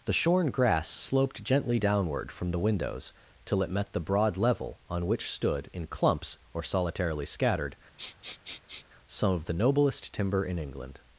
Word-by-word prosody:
The -, -, 0 dB
shorn 175 Hz, -1 st, +4 dB
grass 115 Hz, -, +3 dB
sloped 135 Hz, 0 st, +1 dB
gently 130 Hz, -3 st, +3 dB
downward 100 Hz, -8 st, +1 dB
from 90 Hz, -1 st, -4 dB
the 90 Hz, -, -1 dB
windows 105 Hz, 0 st, -1 dB, 0.3 s
till 95 Hz, -1 st, +1 dB
it -, -, -3 dB
met 100 Hz, +1 st, -2 dB
the -, -, -1 dB
broad 100 Hz, +3 st, +2 dB
level 120 Hz, +4 st, +1 dB
on 85 Hz, 0 st, -2 dB
which 115 Hz, +4 st, 0 dB
stood, 70 Hz, +1 st, -1 dB
in 85 Hz, -3 st, -6 dB
clumps, -, -, +1 dB
or -, -, -4 dB
solitarily 85 Hz, -4 st, 0 dB
scattered, -, -, +1 dB, 1.3 s
some 95 Hz, -, +2 dB
of 85 Hz, -3 st, -2 dB
the 85 Hz, -, -2 dB
noblest 140 Hz, +8 st, +3 dB
timber 100 Hz, -1 st, 0 dB
in 90 Hz, -2 st, -3 dB
England. 70 Hz, -3 st, -9 dB
95 Hz, 160 wpm, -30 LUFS, 85-120 Hz, 1.3 s, shorn